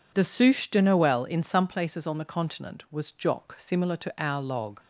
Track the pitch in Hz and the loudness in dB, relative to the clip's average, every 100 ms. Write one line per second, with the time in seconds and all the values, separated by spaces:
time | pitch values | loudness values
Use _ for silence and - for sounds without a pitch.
0 | _ 196 175 - 254 269 - 214 196 185 | _ 0 0 6 6 6 0 4 4 6
1 | 151 123 127 165 160 185 185 - 170 170 | 4 2 0 -2 0 0 0 -2 -4 -4
2 | 160 156 156 175 160 - - - - 151 | -6 -6 -6 -4 -4 -6 -12 -14 -10 -8
3 | 147 - 170 123 - - - 180 180 170 | -8 -4 -2 -2 -8 -16 -4 -2 -2 -4
4 | - - 151 143 135 127 107 101 | -6 -6 -4 -4 -4 -6 -6 -10